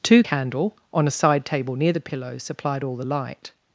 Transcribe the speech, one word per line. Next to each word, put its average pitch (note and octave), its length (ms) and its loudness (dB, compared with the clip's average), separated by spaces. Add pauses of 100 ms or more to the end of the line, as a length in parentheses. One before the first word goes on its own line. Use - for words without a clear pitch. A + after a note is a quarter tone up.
Two A#3 200 8
candle, C#3 580 0 (160)
on D3+ 140 4
a C#3+ 40 2
side D3 340 2
table C3 300 -4
near D#3+ 180 0
the E3 80 -2
pillow, B2+ 380 -10
supplied C#3 460 -6
all C3 120 -4
the B2 100 -8
light. C3 460 -6 (240)